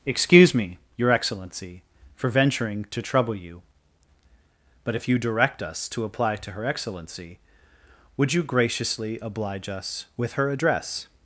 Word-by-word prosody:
"Excuse 175 Hz, +5 st, +8 dB
me, 90 Hz, -7 st, -2 dB, 0.2 s
your 120 Hz, +1 st, +3 dB
excellency, 95 Hz, -5 st, -3 dB, 0.3 s
for 130 Hz, -, -2 dB
venturing 120 Hz, -6 st, +1 dB
to 120 Hz, -, -5 dB
trouble 115 Hz, -3 st, 0 dB
you. 85 Hz, -2 st, -15 dB, 1.2 s
But 120 Hz, -, -4 dB
if 115 Hz, -, -6 dB
you 125 Hz, 0 st, +3 dB
direct 115 Hz, 0 st, +1 dB
us -, -, -6 dB
to 115 Hz, -, -5 dB
apply 105 Hz, 0 st, -2 dB
to 100 Hz, 0 st, -12 dB
her 105 Hz, +4 st, -9 dB
excellency, 90 Hz, -, -7 dB, 0.8 s
would 140 Hz, +2 st, +2 dB
you 175 Hz, 0 st, +2 dB
graciously 115 Hz, -4 st, -1 dB
oblige 100 Hz, -3 st, -7 dB
us 95 Hz, -1 st, -7 dB
with 120 Hz, -1 st, -4 dB
her 140 Hz, 0 st, 0 dB
address?" 150 Hz, +3 st, -1 dB
115 Hz, 145 wpm, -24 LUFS, 100-125 Hz, 1.2 s, Excuse